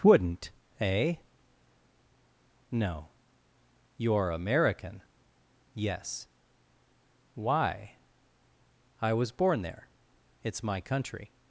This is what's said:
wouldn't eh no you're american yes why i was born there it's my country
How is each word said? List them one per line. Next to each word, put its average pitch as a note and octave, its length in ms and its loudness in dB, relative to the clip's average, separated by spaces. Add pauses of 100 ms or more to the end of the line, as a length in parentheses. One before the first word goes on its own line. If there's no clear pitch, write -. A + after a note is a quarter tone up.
wouldn't F#2 480 6 (280)
eh A2 360 0 (1600)
no F2 380 -2 (880)
you're G#2 340 2
american G2 720 -2 (720)
yes - 540 -6 (1080)
why G#2+ 640 -2 (1040)
i A2+ 120 0
was A#2 180 0
born F3+ 300 2
there - 260 -10 (560)
it's - 200 -6
my G2 180 -2
country B2+ 500 -6 (180)